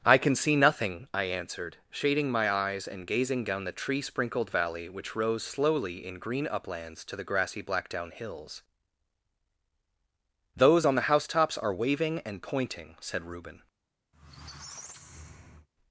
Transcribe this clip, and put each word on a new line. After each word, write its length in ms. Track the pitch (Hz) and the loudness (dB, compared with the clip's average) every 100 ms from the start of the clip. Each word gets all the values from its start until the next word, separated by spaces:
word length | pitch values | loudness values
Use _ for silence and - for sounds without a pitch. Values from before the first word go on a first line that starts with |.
'I 140 | 117 135 | 8 6
can 180 | 147 | 6
see 200 | 127 151 | 2 2
nothing,' 520 | 147 143 - 104 87 131 | 6 6 6 -4 -4 -6
I 120 | 95 | -2
answered, 520 | 92 90 82 - 87 - _ | 0 -2 -6 -8 -10 -10 _
shading 400 | - 143 143 143 | -2 2 2 2
my 200 | 117 107 | 2 4
eyes 360 | 101 98 98 - | 2 0 -2 -6
and 180 | 95 | -10
gazing 380 | 90 110 127 127 | -2 0 2 0
down 220 | 101 98 | 0 -2
the 60 | 92 | -4
tree 300 | - - 135 | -4 -2 -2
sprinkled 480 | - - 120 127 110 | -2 -2 -2 -2 0
valley 400 | 92 85 82 85 | 0 0 -2 -8
which 260 | 95 - | -8 -6
rose 280 | 110 110 113 | 0 0 0
slowly 640 | - - 147 156 95 87 | -4 2 2 2 -2 -6
in 120 | 92 92 | -10 -8
green 300 | - 127 151 | -4 -4 -2
uplands 580 | 104 - 85 82 82 | -4 -4 -8 -8 -12
to 100 | - | -10
the 80 | 98 | -10
grassy 380 | 95 98 90 104 | 0 0 0 -4
Blackdown 500 | 101 92 - 90 85 | -2 -2 -2 -6 -6
hills. 520 | - 113 78 76 - _ _ _ _ _ _ _ _ _ _ _ _ _ _ _ _ _ _ _ | -8 -8 -8 -12 -16 _ _ _ _ _ _ _ _ _ _ _ _ _ _ _ _ _ _ _
'Those 320 | - 131 170 156 | 6 8 8 6
on 100 | 131 | 2
the 140 | 117 | 4
housetops 480 | 147 - 165 156 - | 2 4 2 2 2
are 160 | 110 | -2
waving 460 | 92 123 143 160 160 | 0 0 0 0 -2
and 220 | - 98 | -6 -10
pointing,' 540 | - 135 127 - 80 82 | -4 -2 -2 -6 -14 -14
said 240 | - 92 82 | -8 -6 -6
Reuben. 360 | 87 80 73 _ _ _ _ _ _ 71 69 76 71 71 - - - - - - - - - _ _ _ | -10 -12 -18 _ _ _ _ _ _ -20 -18 -18 -14 -14 -12 -12 -14 -16 -18 -18 -18 -20 -20 _ _ _